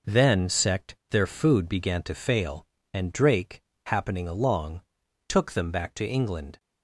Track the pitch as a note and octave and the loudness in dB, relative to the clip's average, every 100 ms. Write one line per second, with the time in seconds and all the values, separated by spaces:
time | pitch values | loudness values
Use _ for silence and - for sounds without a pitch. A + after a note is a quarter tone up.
0 | - A2+ C3+ G2 F2+ - G#2+ F#2+ - - | 2 4 6 4 2 0 0 0 -6 -20
1 | _ G#2+ F#2+ - D#3+ A#2+ E2+ F#2+ F#2 F2 | _ 0 0 2 4 4 2 -2 -2 -4
2 | - E2+ - A#2 E2 D2+ _ _ _ F#2+ | -4 -6 -2 0 -2 -8 _ _ _ -6
3 | F#2 - C#3+ G#2 F#2+ - _ _ - G#2 | -4 2 4 4 -2 -16 _ _ -4 -2
4 | G2+ F#2 F2 F2+ C3 F#2+ D#2 E2+ _ _ | -2 -6 -4 -2 0 0 -4 -12 _ _
5 | _ _ _ G3 - - E2+ F2 F2 - | _ _ _ 0 0 -4 -2 -4 -6 -6
6 | G#2+ C3 A#2 E2+ D2 - _ _ | -4 -2 -2 -4 -8 -18 _ _